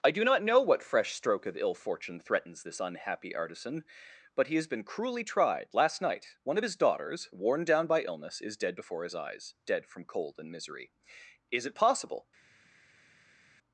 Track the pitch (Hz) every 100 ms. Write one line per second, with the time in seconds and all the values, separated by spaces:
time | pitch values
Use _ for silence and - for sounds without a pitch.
0 | 151 165 233 247 214 247 233 135 - 120
1 | 101 - 123 101 101 85 101 87 - 85
2 | - 85 - 101 87 85 85 - 92 87
3 | - 87 90 - 82 82 - 160 - -
4 | - - - - 135 160 156 113 104 -
5 | 247 240 214 - 151 73 - 110 160 -
6 | 180 95 - - - 180 226 170 139 73
7 | 73 170 - - 107 147 165 156 165 160
8 | 90 80 87 - 107 107 92 90 - 85
9 | 87 85 73 50 - _ - 90 - 95
10 | 85 98 76 - 80 82 - 69 64 _
11 | _ - - _ _ 120 131 - 226 262
12 | - - _ _ _ _ _ _ _ _
13 | _ _ _ _ _ _ _